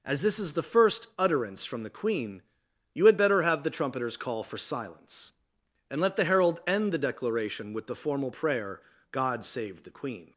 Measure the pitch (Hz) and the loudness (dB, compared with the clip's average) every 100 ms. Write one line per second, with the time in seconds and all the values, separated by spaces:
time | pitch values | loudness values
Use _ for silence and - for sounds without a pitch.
0 | - 139 202 202 180 147 - 233 220 - | -2 0 0 0 0 -4 2 4 6 4
1 | - - 190 147 107 95 - 120 107 - | -6 -2 0 2 -2 -6 -6 -6 -8 -4
2 | 214 190 110 95 _ _ _ _ _ 147 | -2 -2 -4 -8 _ _ _ _ _ 6
3 | 208 202 202 196 170 160 147 - 139 123 | 6 8 4 4 2 0 -2 -2 -4 -2
4 | 120 - 131 113 - - - 131 101 78 | -4 -4 -4 -6 -6 -4 -2 -2 -8 -14
5 | - - - _ _ _ _ _ _ 143 | -10 -8 -8 _ _ _ _ _ _ -2
6 | 190 190 170 190 175 165 - 202 208 160 | 0 0 4 6 4 2 0 0 2 0
7 | 135 - 123 117 107 - 104 107 110 120 | -2 -2 -2 0 -2 -6 -6 -8 -6 -6
8 | 151 139 131 - 156 127 101 95 _ _ | -4 -2 -4 -2 0 0 -4 -12 _ _
9 | _ 135 131 120 107 127 107 87 90 - | _ -2 -2 -2 -2 -2 -4 -10 -18 -10
10 | 139 104 80 | -8 -8 -12